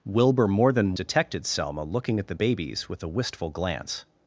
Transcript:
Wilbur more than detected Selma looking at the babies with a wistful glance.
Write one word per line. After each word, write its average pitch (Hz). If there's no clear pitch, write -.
Wilbur 120
more 104
than 101
detected 95
Selma 73
looking 107
at 98
the 92
babies 85
with 87
a -
wistful 85
glance. 82